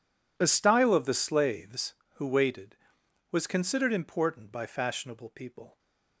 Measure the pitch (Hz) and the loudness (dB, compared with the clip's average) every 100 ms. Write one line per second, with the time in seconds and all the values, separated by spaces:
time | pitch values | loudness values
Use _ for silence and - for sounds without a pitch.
0 | _ _ _ _ 175 - 208 233 254 180 | _ _ _ _ 2 4 6 6 4 4
1 | 127 123 - 151 143 98 95 123 - _ | 2 -2 0 2 2 -2 -10 -10 -10 _
2 | _ _ 139 135 139 - 101 _ _ _ | _ _ 0 2 2 -2 -18 _ _ _
3 | _ _ _ 175 - 180 180 262 262 208 | _ _ _ -4 -2 -2 0 0 0 -2
4 | - - 160 156 107 120 113 - 123 - | -4 -2 -2 -2 -12 -10 -8 -4 -4 -4
5 | 131 113 117 - 127 - 117 _ _ _ | -10 -14 -16 -14 -16 -16 -20 _ _ _
6 | _ _ | _ _